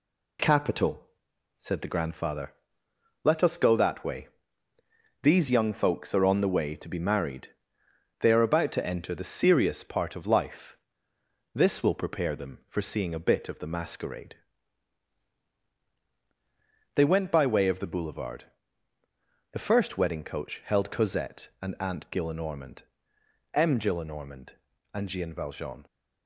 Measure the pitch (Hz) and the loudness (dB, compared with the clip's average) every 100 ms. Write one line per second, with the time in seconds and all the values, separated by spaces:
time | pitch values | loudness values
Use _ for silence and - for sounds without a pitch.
0 | _ _ _ - - 147 143 - 85 73 | _ _ _ -2 4 4 2 0 0 0
1 | _ _ _ _ _ _ - 87 76 87 | _ _ _ _ _ _ -4 -4 -2 -2
2 | 82 - 80 73 67 _ _ _ _ _ | -4 -4 -4 -4 -8 _ _ _ _ _
3 | _ _ 147 160 175 - 120 113 95 - | _ _ 0 2 0 4 4 4 2 0
4 | 80 65 - _ _ _ _ _ _ _ | -8 -8 -12 _ _ _ _ _ _ _
5 | _ _ 143 180 135 123 110 104 95 85 | _ _ 4 4 4 4 2 2 0 0
6 | - 98 95 98 98 90 73 76 82 85 | 0 2 4 4 2 0 -2 -6 -6 -4
7 | 92 104 78 65 - _ _ _ _ _ | 0 0 -2 -8 -14 _ _ _ _ _
8 | _ _ 113 113 113 156 156 - - 90 | _ _ 4 4 4 2 2 -2 -2 -4
9 | - 87 92 - 180 160 92 76 - - | -6 -4 0 2 4 4 2 0 -4 -4
10 | 85 90 98 110 78 - - - _ _ | -4 -6 2 2 0 -12 -18 -20 _ _
11 | _ _ _ _ _ 123 185 - 101 80 | _ _ _ _ _ 0 2 4 0 0
12 | 87 - 85 73 69 69 _ - - 110 | -6 -2 -4 -4 -10 -14 _ -2 0 0
13 | 90 82 85 95 - - 78 85 82 - | -2 -2 0 0 -2 -8 -6 -6 -2 -4
14 | 76 58 - - _ _ _ _ _ _ | -4 -10 -14 -20 _ _ _ _ _ _
15 | _ _ _ _ _ _ _ _ _ _ | _ _ _ _ _ _ _ _ _ _
16 | _ _ _ _ _ _ _ _ _ - | _ _ _ _ _ _ _ _ _ 2
17 | 143 190 190 165 135 107 95 92 92 90 | 4 4 4 2 4 4 4 0 -4 -4
18 | 80 71 62 60 - _ _ _ _ _ | -4 -6 -8 -10 -16 _ _ _ _ _
19 | _ _ _ _ _ - - 240 - - | _ _ _ _ _ -10 2 2 2 0
20 | 90 80 76 78 - - - 104 95 - | 0 0 -6 -6 -6 -12 0 0 0 0
21 | 107 87 67 - - _ 95 - 95 87 | 0 0 -4 -12 -18 _ -10 -4 -6 -6
22 | - 92 82 80 80 71 65 - _ _ | -6 -6 -4 -4 -6 -8 -12 -18 _ _
23 | _ _ _ _ _ 139 165 123 101 87 | _ _ _ _ _ 0 2 2 0 -2
24 | 78 76 71 67 65 _ _ _ _ 104 | -4 -8 -10 -14 -18 _ _ _ _ -8
25 | 98 92 82 80 76 - 73 64 - _ | -6 -4 -6 -6 -8 -6 -10 -10 -18 _
26 | _ _ | _ _